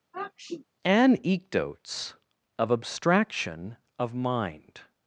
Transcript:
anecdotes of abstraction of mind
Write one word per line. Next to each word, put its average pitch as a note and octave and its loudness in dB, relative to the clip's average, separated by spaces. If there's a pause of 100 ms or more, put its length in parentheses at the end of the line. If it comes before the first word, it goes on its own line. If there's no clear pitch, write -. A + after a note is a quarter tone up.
(840)
anecdotes F#3 2 (460)
of A2+ 2
abstraction A#2 -2 (200)
of A#2+ -2
mind A#2+ -4 (240)